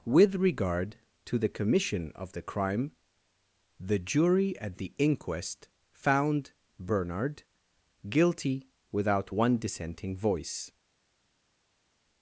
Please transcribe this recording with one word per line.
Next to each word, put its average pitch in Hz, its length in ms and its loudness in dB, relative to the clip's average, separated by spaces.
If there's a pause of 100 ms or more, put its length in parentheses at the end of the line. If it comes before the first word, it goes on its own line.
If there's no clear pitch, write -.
"With 185 300 6
regard 107 600 0 (280)
to - 120 -2
the 107 120 2
commission 104 640 0
of 92 160 -10
the 87 100 -8
crime, 104 520 -2 (840)
the 98 200 0
jury 180 580 2
at 101 200 -8
the - 200 -6
inquest - 720 -2 (220)
found 143 640 0 (260)
Bernard 95 640 -2 (680)
guilty 139 580 0 (240)
without 101 420 0
one 117 260 2
dissenting 95 600 -6
voice. 95 540 -4 (1500)